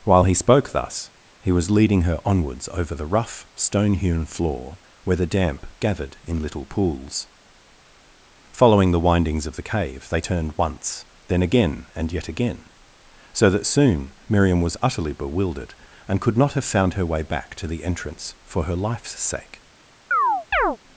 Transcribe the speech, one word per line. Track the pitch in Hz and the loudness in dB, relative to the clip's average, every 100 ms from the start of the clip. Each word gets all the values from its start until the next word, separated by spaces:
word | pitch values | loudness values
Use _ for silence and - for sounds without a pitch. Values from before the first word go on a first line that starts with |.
While | - 92 | 6 6
he | 92 | 6
spoke | 87 - 139 - | 2 6 4 4
thus | 65 60 - - _ _ _ | -6 -6 -12 -14 _ _ _
he | 95 | 0
was | 90 82 | 0 2
leading | 104 107 98 | 4 4 4
her | 87 80 - | 2 0 2
onwards | 98 73 64 - | 2 0 -6 -8
over | 87 85 | -6 -6
the | 76 76 | -6 -2
rough, | 104 117 - - | -2 -2 -12 -20
stone | - - 101 104 | -8 -2 0 2
hewn | 95 95 82 78 | 2 0 -2 -4
floor, | - 82 65 64 80 _ _ | -4 -4 -4 -10 -16 _ _
where | - 90 | -2 0
the | 85 | 0
damp | 98 87 67 - - | 0 0 -2 -12 -6
gathered | 110 90 69 - - | -4 -4 -8 -12 -6
in | 82 | -4
little | 78 76 67 | -4 -8 -8
pools. | - 92 67 69 - - _ _ _ _ _ _ _ _ _ _ _ _ | -2 -2 -2 -10 -12 -14 _ _ _ _ _ _ _ _ _ _ _ _
Following | - 123 104 92 | 4 6 8 6
the | 87 | 4
windings | 87 85 78 78 71 | 4 4 2 -2 -6
of | - | -10
the | |
cave | - 110 78 65 - | -6 -4 -4 -8 -4
they | 82 | -4
turned | - 90 80 78 | -2 -2 -2 -2
once, | 80 69 - - - _ - | -4 -4 -10 -12 -16 _ -2
then | 90 | 0
again | 90 127 90 62 - | 4 2 2 -2 -10
and | - 80 | -6 -4
yet | 85 - | -4 -6
again, | 78 123 - - _ _ _ - - - | -4 -4 -6 -16 _ _ _ -20 -20 -12
so | - 101 | 2 4
that | 92 - | 4 0
soon | - 143 78 69 - - | 4 4 2 -4 -16 0
Miriam | 107 95 87 | 4 4 4
was | 85 - | 0 0
utterly | 120 - 78 | -2 -2 -6
bewildered | 71 69 80 95 69 60 - - - - | -6 -4 -2 -2 -4 -12 -18 -20 -20 -4
and | 98 | -2
could | - 110 | 0 2
not | 143 | 0
have | 135 | 0
found | - 104 95 | 0 0 2
her | 90 87 | 0 -2
way | 80 | -2
back | 78 73 - - | -4 -6 -8 -12
to | 80 | -8
the | 80 | -6
entrance | 78 87 76 78 - - | -4 -4 -6 -12 -16 -18
for | - - | -8 -4
her | 82 87 | -2 -2
life's | 104 117 - - | -4 -6 -10 -10
sake. | - - - - _ _ _ _ _ 1077 1047 784 640 740 403 247 _ | -8 -8 -12 -20 _ _ _ _ _ 0 0 -2 -2 -2 -2 -4 _